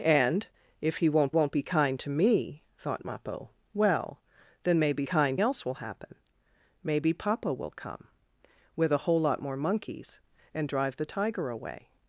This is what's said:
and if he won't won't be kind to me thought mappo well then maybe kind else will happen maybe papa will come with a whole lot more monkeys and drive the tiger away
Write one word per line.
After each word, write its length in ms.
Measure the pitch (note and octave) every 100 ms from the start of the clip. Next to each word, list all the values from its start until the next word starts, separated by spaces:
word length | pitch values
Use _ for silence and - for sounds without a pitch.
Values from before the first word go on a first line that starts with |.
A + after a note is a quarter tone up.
and 440 | - D3+ B2 F3 - _ _ _
if 160 | D#3 -
he 120 | D#3+
won't 240 | D3+ C#3
won't 220 | D#3+ D3
be 100 | D3+
kind 360 | - E3 C#3 C3
to 100 | C#3+
me 540 | C#3+ G#3+ G3+ A2+ D3 _ _
thought 260 | D3+ A2+
mappo 460 | - A2 - F#2 B2 _ _
well 460 | G3+ G#3 D3 - - _ _ - _
then 140 | F3+ E3+
maybe 280 | D3+ C#3
kind 360 | C#3 E3+ C#3+ C3+
else 240 | A3 C#4
will 100 | B2+
happen 420 | C3 A2+ G2 - - _ _ _ _ _ _
maybe 300 | D#3 D3+ D#3+
papa 400 | E3 G#3 A3+ F#3+
will 180 | C3+ D2+
come 380 | - - C2 - _ _ _ _ _ _
with 180 | - D#3+
a 60 | C#3+
whole 220 | - E3
lot 200 | D#3 B2
more 160 | C#3 C3+
monkeys 640 | D#3 G#3+ - G2+ - - _ _ _
and 160 | D#3 D3
drive 280 | C#3 C3+ -
the 100 | D#3
tiger 420 | - G#3+ A3 C#3
away 400 | A#2 - B1+ - _